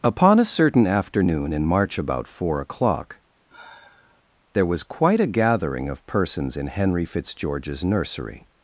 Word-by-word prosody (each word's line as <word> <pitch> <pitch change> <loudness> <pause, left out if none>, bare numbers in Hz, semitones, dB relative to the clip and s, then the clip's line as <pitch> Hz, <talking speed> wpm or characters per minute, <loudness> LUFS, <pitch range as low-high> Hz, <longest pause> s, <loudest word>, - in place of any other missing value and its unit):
Upon 195 +5 +6
a 240 - +5
certain 150 - +4
afternoon 90 -6 0
in 75 0 -1
March 95 +5 +1
about - - -4
four 80 -5 -4
o'clock, 70 - -3 1.3
there 95 - +2
was 85 0 -2
quite 185 +8 +2
a - - +3
gathering 110 - 0
of 70 -2 -10
persons 70 -1 -3
in 70 0 -5
Henry 90 -1 -1
Fitzgeorge's 70 -2 -6
nursery. 100 +2 -3
90 Hz, 140 wpm, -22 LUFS, 70-115 Hz, 1.3 s, Upon